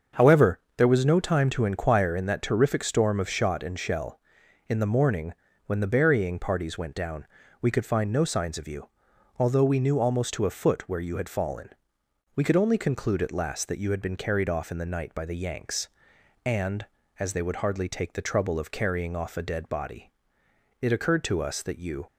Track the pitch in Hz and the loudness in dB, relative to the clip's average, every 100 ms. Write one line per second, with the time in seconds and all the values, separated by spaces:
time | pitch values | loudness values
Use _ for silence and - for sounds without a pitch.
0 | _ - 127 160 107 - _ - 123 127 | _ 6 8 8 6 4 _ 2 4 6
1 | 135 175 - 156 135 131 107 95 - 110 | 4 2 2 2 2 2 0 2 4 4
2 | 90 87 95 101 - 110 139 - - - | 4 0 -2 -4 0 2 2 2 -2 2
3 | 107 101 92 - 104 80 82 92 - 82 | 2 2 -2 0 0 0 -6 -6 -4 -4
4 | 65 - _ _ _ _ _ 110 104 120 | -4 -14 _ _ _ _ _ 0 2 2
5 | 143 92 80 - _ _ - 104 101 123 | 2 0 -6 -12 _ _ -4 -2 2 4
6 | 160 131 90 90 - 92 82 - 80 82 | 4 4 0 -4 -2 -2 -2 -6 -8 -6
7 | 85 78 - _ - _ 123 120 - 113 | -6 -8 -14 _ -20 _ 0 0 0 0
8 | 104 120 160 101 85 82 76 71 - _ | 2 0 0 0 -2 -6 -10 -12 -12 _
9 | _ _ _ - 123 135 135 139 131 143 | _ _ _ -2 2 4 4 4 2 2
10 | 120 123 120 - 110 - - 98 - 90 | 2 0 -2 0 -2 2 0 0 -4 -6
11 | 87 87 90 - 80 62 - - _ _ | -4 -4 -4 -4 -4 -6 -12 -20 _ _
12 | _ _ _ - 147 165 214 226 151 127 | _ _ _ -2 2 4 4 2 0 -2
13 | 120 95 87 87 80 65 - 87 98 98 | 0 0 0 -2 -4 -6 -8 -4 -2 -2
14 | 95 95 - 101 92 82 - 85 85 87 | -4 -4 -2 0 0 -2 -4 -6 -4 -6
15 | 73 - 82 87 90 69 - - - _ | -6 -8 -8 -6 -6 -8 -8 -8 -8 _
16 | _ _ _ _ 127 110 95 101 - _ | _ _ _ _ -4 -2 -2 -4 -8 _
17 | _ - 98 90 87 87 104 95 92 - | _ -8 -4 -2 -4 -2 -2 -2 -4 -4
18 | 87 - - 107 95 80 76 - 104 90 | -6 -4 -2 0 0 -2 -4 -4 -2 -2
19 | 85 85 85 - 87 82 82 76 69 58 | -4 -4 -6 -6 -6 -6 -6 -8 -8 -12
20 | - _ _ _ _ _ _ _ 123 117 | -20 _ _ _ _ _ _ _ -2 0
21 | - 165 - 90 73 - - 87 87 71 | 2 0 0 -2 -2 -6 -8 -8 -6 -8
22 | - | -8